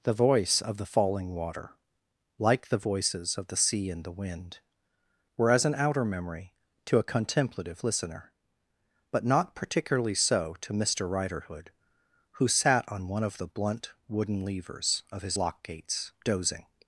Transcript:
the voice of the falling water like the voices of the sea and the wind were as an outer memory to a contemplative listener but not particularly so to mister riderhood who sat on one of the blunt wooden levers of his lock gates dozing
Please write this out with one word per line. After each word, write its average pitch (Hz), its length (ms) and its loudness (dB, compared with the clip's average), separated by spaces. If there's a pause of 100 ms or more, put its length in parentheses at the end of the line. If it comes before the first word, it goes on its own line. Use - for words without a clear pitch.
the 120 100 2
voice 120 480 4
of 110 160 -6
the 101 100 -6
falling 95 480 2
water 82 380 -6 (680)
like 113 300 2
the 110 100 2
voices 95 580 -2
of 95 120 -8
the - 80 -4
sea 98 340 2
and 85 120 -6
the 87 80 -8
wind 90 460 -8 (800)
were 117 140 6
as 123 120 8
an 147 120 2
outer 143 280 2
memory 90 520 -4 (300)
to 135 120 4
a 110 60 6
contemplative 110 800 -2
listener - 500 -4 (760)
but - 120 0
not 139 300 2
particularly 127 640 -2
so 85 460 2
to - 120 -6
mister 104 340 0
riderhood 90 600 -4 (760)
who 127 60 4
sat - 440 4
on 95 180 -6
one 104 140 -2
of 104 140 -4
the 90 80 -8
blunt 104 460 -4 (160)
wooden 104 360 -2
levers - 680 -4
of 101 100 -8
his 98 160 -4
lock 87 300 -2
gates - 480 -8 (100)
dozing 95 440 0 (200)